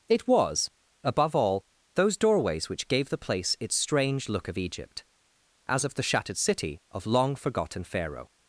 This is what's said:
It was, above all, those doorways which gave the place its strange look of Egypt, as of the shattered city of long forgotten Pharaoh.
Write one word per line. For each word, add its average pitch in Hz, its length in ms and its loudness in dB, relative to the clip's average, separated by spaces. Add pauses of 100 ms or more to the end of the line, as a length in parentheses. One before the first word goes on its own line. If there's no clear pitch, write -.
It 226 200 2
was, 131 420 4 (340)
above 151 320 2
all, 98 280 2 (320)
those 190 220 2
doorways 127 520 2
which - 180 -6
gave 131 220 0
the - 80 -2
place - 420 -2
its - 160 -4
strange 135 520 -2
look 104 200 -4
of 92 100 -6
Egypt, - 460 -8 (640)
as 131 160 0
of 139 100 -4
the 135 80 -4
shattered - 360 -2
city - 420 -2 (100)
of 95 160 -8
long 127 300 2
forgotten 92 480 -4
Pharaoh. 76 460 -6 (180)